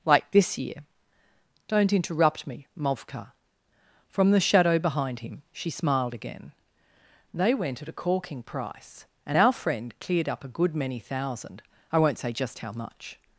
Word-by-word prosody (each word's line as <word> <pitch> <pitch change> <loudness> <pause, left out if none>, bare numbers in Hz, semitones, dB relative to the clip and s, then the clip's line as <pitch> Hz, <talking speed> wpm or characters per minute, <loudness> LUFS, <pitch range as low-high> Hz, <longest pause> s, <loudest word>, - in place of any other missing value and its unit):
"Like 145 -3 +5
this 200 -2 +5
year?" 150 -2 -8 0.8
"Don't 205 -2 +3
interrupt 165 -5 +2
me, 135 +1 -10
Movka!" 140 -6 -5 0.7
From 195 0 +4
the 200 - +6
shadow 175 -3 +5
behind 140 -7 -2
him 120 +5 -12
she 170 - -6
smiled 135 -7 0
again. 115 - -11 0.8
"They 190 +8 +2
went 145 - -3
at 155 - -11
a - - -10
corking 180 -7 -3
price, - - -10 0.2
and - - 0
our - - +8
friend 120 +1 -4
cleared 175 -3 -1
up - - -5
a 135 -3 -12
good 175 -1 +1
many 130 -5 -3
thousand 130 +2 -7 0.3
I 165 - +4
won't 155 -3 +3
say 120 - -3
just 125 +1 -5
how 110 -3 -8
much. 115 0 -11
150 Hz, 160 wpm, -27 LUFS, 130-175 Hz, 0.8 s, our